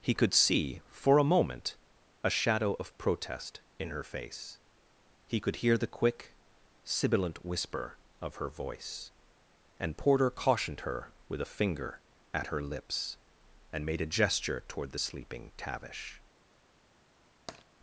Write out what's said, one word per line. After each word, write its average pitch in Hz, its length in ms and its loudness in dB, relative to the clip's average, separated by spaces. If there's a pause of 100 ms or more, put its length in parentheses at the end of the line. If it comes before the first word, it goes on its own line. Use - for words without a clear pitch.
He 120 140 2
could 107 180 4
see, 71 540 4
for 139 320 6
a 147 40 6
moment, 135 540 2 (460)
a 98 80 4
shadow 110 480 2
of - 180 -8
protest - 640 -2 (160)
in 82 140 -4
her 73 120 -6
face, - 540 -10 (680)
he 113 120 0
could 98 180 -2
hear 117 200 4
the 110 100 0
quick, - 460 0 (500)
sibilant 98 640 0
whisper 80 540 -4 (200)
of - 180 -6
her 73 120 -4
voice, - 600 -8 (680)
and 82 180 -4
Porter 135 340 4
cautioned 107 500 0
her - 320 -6 (140)
with 76 140 -4
a - 140 -6
finger 82 460 -2 (320)
at - 140 -2
her 73 160 -2
lips, - 540 -6 (560)
and 76 120 -2
made 80 160 0
a 80 60 0
gesture 87 640 2
toward 71 240 -6
the - 60 -6
sleeping 60 600 -8
Tavish. - 640 -10 (1600)